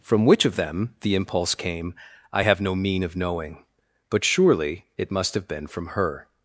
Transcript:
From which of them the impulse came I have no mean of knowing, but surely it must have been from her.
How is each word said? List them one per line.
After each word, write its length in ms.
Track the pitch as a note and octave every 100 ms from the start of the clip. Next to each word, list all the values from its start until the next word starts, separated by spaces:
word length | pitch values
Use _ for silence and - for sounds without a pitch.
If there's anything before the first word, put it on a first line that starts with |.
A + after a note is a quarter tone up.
From 240 | - G#2+
which 200 | A2+ A3
of 100 | -
them 400 | F2+ D#2+ E2 A#2 _
the 140 | G#2
impulse 400 | G2 F#2 F#2 F2
came 380 | - F#2 E2 F2 - - - _
I 100 | G2
have 200 | G2+ G2
no 140 | G2 F#2+
mean 280 | G2 F#2
of 120 | F2+ F2+
knowing, 480 | F2+ F2 D2+ D#2 _ _ _ _ _
but 140 | G#2+
surely 640 | - - F#3 G2 D2+ E2+ _ -
it 140 | -
must 220 | G2 F#2
have 140 | G#2+ F2+
been 200 | D2+ D2+
from 200 | - E2
her. 400 | - F2+ C#2 - _